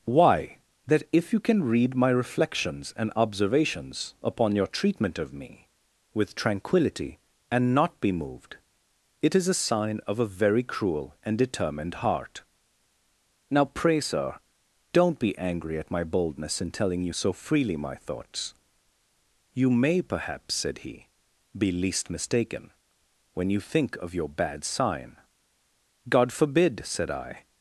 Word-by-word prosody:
Why, - - +5 0.3
that 155 0 +4
if 170 +1 +3
you 225 - +3
can 210 -2 +3
read 120 +3 +3
my 130 0 +5
reflections 125 - 0
and 110 -1 -2
observations 110 - 0
upon 110 -3 +1
your 100 -2 +2
treatment 115 - -1
of - - -6
me, 70 - -15 0.5
with 105 -1 -1
tranquillity, 105 -5 0 0.3
and 125 +1 +3
not 160 +4 +2
be 100 - +2
moved, 70 -8 -8 0.6
it 155 +4 +3
is 190 -1 +4
a 190 - +4
sign 110 -8 0
of 100 +4 -3
a 120 - +3
very 105 +3 +2
cruel - - -3
and 110 0 -1
determined 85 - -2
heart. - - -2 1.1
Now, 145 0 +5
pray, 160 +3 +2
sir, 145 - -2 0.6
don't 175 -3 +5
be 110 -6 0
angry 85 -3 -4
at 80 - -8
my 85 -1 -1
boldness 80 -2 -2
in 85 -3 -4
telling 90 -4 -1
you 85 -1 -4
so 95 +3 0
freely 135 - 0
my 70 -3 -7
thoughts. - - -7 1.0
You 130 0 +3
may, 145 +9 +4
perhaps, - - -5
said - - -2
he, - - -15 0.5
be 100 -2 +2
least 90 0 -1
mistaken, 120 -2 -2 0.6
when 90 +1 -2
you 100 +1 +1
think 150 -1 -1
of 90 -1 -10
your 85 -4 -3
bad 75 0 -4
sign. 65 -1 -2 0.9
God 125 -1 +5
forbid! 160 +5 +3
said - - -3
I. - - -8
110 Hz, 145 wpm, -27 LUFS, 90-140 Hz, 1.1 s, Why